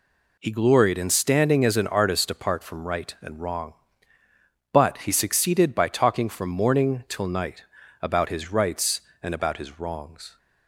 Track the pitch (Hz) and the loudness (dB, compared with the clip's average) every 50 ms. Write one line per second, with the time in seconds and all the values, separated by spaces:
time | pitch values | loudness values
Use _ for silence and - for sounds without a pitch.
0 | _ _ _ _ _ _ _ _ - 113 110 113 110 123 135 131 110 95 87 90 | _ _ _ _ _ _ _ _ -8 -6 -2 2 4 6 8 8 6 6 4 0
1 | 90 92 - - - - 135 147 151 147 151 139 127 117 104 113 98 - 92 104 | -2 -2 -2 0 2 2 4 4 4 4 4 4 4 4 2 2 0 2 2 2
2 | 107 98 87 - - - 98 _ - 101 90 80 - - 87 82 80 87 87 87 | 2 2 2 -2 -2 -4 -6 _ -4 -4 -4 -4 -6 -12 -12 -10 -6 -6 -6 -6
3 | 80 - - _ - - 78 78 85 87 87 85 80 76 78 _ _ _ _ _ | -6 -10 -16 _ -16 -16 -12 -10 -8 -6 -6 -8 -8 -12 -16 _ _ _ _ _
4 | _ _ _ _ _ _ _ _ _ _ _ _ _ _ - 139 131 90 - - | _ _ _ _ _ _ _ _ _ _ _ _ _ _ 4 4 4 4 -2 -6
5 | - 104 95 - - 104 - - - 180 175 185 175 156 117 - 87 82 - - | -6 -4 -2 -2 -2 -2 -2 -2 0 0 2 2 2 2 2 -2 -2 -2 0 2
6 | 120 120 - - 117 110 - - 98 90 90 90 104 123 131 139 135 135 131 127 | 2 2 2 0 -4 -4 -4 -6 -6 -6 -2 0 2 2 2 2 2 0 -2 -4
7 | 120 _ - - 101 92 90 92 90 78 - - - _ _ - - - _ _ | -8 _ -8 -6 -6 -4 -4 -4 -6 -6 -10 -16 -20 _ _ -20 -20 -20 _ _
8 | - 82 90 87 85 - 90 80 78 85 101 110 104 90 78 - - - - - | -6 0 0 0 0 0 -4 -8 -8 -2 0 0 0 0 0 -4 -4 -4 -4 -6
9 | _ _ _ _ - 87 82 78 - 78 76 - 73 69 71 78 85 85 82 78 | _ _ _ _ -8 -8 -4 -2 -4 -4 -4 -6 -10 -14 -12 -10 -10 -8 -8 -10
10 | 73 76 82 - - - _ _ _ _ _ _ _ | -12 -16 -20 -20 -20 -20 _ _ _ _ _ _ _